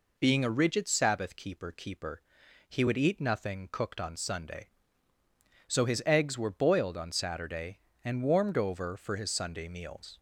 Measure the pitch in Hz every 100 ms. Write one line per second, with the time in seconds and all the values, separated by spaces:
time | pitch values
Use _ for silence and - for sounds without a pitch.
0 | _ _ 131 139 123 113 165 107 - -
1 | 117 104 92 - 98 90 85 - 101 92
2 | 80 73 _ _ - - _ - 123 117
3 | 151 202 131 107 104 95 92 - 107 -
4 | 85 82 - 92 80 80 - _ _ _
5 | _ _ _ _ _ _ _ - 120 110
6 | 156 156 147 127 110 - 139 185 98 85
7 | 85 - 90 82 82 82 85 101 _ _
8 | 120 123 131 175 208 147 98 90 87 95
9 | - 101 104 - 87 82 82 87 82 -
10 | - -